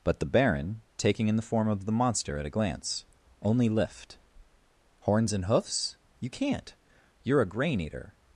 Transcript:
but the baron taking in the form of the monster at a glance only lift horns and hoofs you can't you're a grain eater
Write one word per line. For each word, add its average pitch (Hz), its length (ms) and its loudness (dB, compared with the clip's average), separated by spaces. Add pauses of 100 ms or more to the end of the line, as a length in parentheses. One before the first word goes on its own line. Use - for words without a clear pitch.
but - 160 0
the - 60 0
baron 104 560 0 (160)
taking 107 300 2
in 107 80 2
the 110 60 2
form 110 260 0
of 98 180 -2
the 107 60 -2
monster 113 460 0
at 73 80 -4
a 73 40 -4
glance - 560 -4 (360)
only 117 280 2
lift - 480 -2 (840)
horns 104 320 2
and 95 120 -2
hoofs - 520 0 (220)
you 127 100 -6
can't - 440 -4 (500)
you're 135 180 2
a 107 60 2
grain 117 320 -2
eater 73 360 -8 (200)